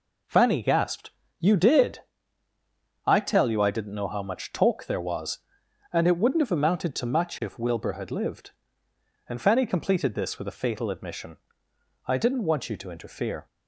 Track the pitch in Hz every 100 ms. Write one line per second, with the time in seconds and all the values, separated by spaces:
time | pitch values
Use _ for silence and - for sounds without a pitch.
0 | _ _ _ 180 240 143 117 151 101 -
1 | - _ _ _ 175 196 208 311 98 -
2 | _ _ _ _ _ _ _ _ _ _
3 | - 175 214 196 127 110 101 104 104 104
4 | 98 101 98 90 - - 240 - - 98
5 | 87 82 78 - _ _ _ _ _ 170
6 | 170 175 226 311 277 160 147 180 160 -
7 | 120 147 175 - 104 - 120 120 107 92
8 | 98 160 196 85 - _ _ _ _ _
9 | _ _ - 123 196 233 254 175 - -
10 | 131 104 95 - 101 - 123 107 110 92
11 | 90 - 87 82 _ _ _ _ _ _
12 | - 131 240 262 175 151 - 104 95 82
13 | - - 117 82 - _